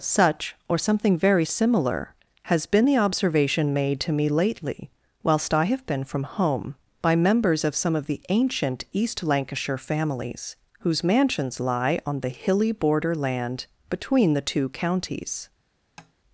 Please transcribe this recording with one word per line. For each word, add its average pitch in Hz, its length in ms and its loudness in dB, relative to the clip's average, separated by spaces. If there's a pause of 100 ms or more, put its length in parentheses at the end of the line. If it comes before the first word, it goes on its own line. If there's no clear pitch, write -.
Such, - 540 0 (120)
or 170 120 0
something 208 380 2
very 185 280 4
similar, 151 680 0 (280)
has 165 220 0
been 220 220 4
the 277 120 4
observation 156 760 2
made 139 280 0
to 165 120 -2
me 147 160 0
lately, 156 640 -2 (340)
whilst 156 280 0
I 156 120 2
have 254 220 -2
been 135 180 -2
from 139 180 -4
home, 143 540 -2 (260)
by 165 140 2
members 180 480 2
of 151 100 0
some 160 220 0
of 151 100 -4
the 147 220 -6
ancient 185 640 0
East 208 320 -4
Lancashire 139 540 -2
families, 151 760 -4 (260)
whose 165 220 0
mansions 185 560 2
lie 127 480 0
on 143 140 -2
the 127 80 -4
hilly 196 420 0
border 156 440 0
land 127 520 -4 (220)
between 180 460 2
the 143 60 2
two 139 280 -2
counties. - 800 -4 (840)